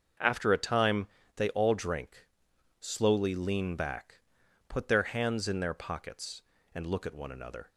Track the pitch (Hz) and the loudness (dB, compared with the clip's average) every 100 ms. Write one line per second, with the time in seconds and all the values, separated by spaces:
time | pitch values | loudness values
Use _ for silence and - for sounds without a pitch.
0 | _ _ 120 120 113 95 - 117 110 104 | _ _ 0 2 2 2 2 2 4 2
1 | 98 _ _ - 107 104 110 107 87 80 | -4 _ _ -2 -2 2 2 2 0 -4
2 | - - _ _ _ _ _ _ - - | -6 -18 _ _ _ _ _ _ -12 2
3 | 110 107 98 92 92 98 92 82 76 62 | 4 6 4 0 0 0 -2 -2 -4 -4
4 | - - _ _ _ _ _ 127 - 110 | -12 -20 _ _ _ _ _ -8 2 2
5 | 101 117 117 113 101 95 87 82 - 80 | 2 -2 0 0 -2 -2 -2 -4 -8 -8
6 | - - - - _ _ _ 85 85 92 | -10 -12 -14 -14 _ _ _ -10 -4 -4
7 | - 76 71 64 62 60 - | -4 -8 -12 -10 -10 -12 -14